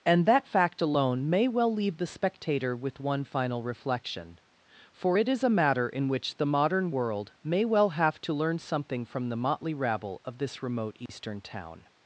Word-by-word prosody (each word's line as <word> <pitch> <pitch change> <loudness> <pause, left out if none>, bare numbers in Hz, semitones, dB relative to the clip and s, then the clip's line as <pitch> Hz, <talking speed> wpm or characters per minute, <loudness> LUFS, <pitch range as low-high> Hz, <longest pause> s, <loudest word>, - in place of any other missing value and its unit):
And 170 0 +5
that 270 +4 +6
fact 175 -6 +2
alone 140 -3 +2
may 195 +8 +4
well 240 -2 +2
leave 200 -5 -1
the 175 - -3
spectator 150 -9 -2
with 135 +2 -7
one 140 0 -1
final 125 -3 -2
reflection; 120 -8 -5 0.5
for 185 +2 +2
it 220 +3 +4
is 265 -1 0
a 245 -4 +4
matter 135 -8 +3
in 135 +1 -2
which 135 -1 -2
the 150 - 0
modern 155 +5 +2
world 115 -5 -3
may 175 +8 +1
well 210 -3 +5
have 155 -2 +1
to 165 - -3
learn 160 +3 0
something 145 -7 -4
from 125 +1 -5
the 115 - -4
motley 145 +6 -1
rabble 110 -9 -3
of 130 -2 -10
this 140 -1 -5
remote 115 -5 -5
Eastern 110 -4 -10
town. 80 -7 -13
140 Hz, 190 wpm, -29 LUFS, 120-175 Hz, 0.5 s, that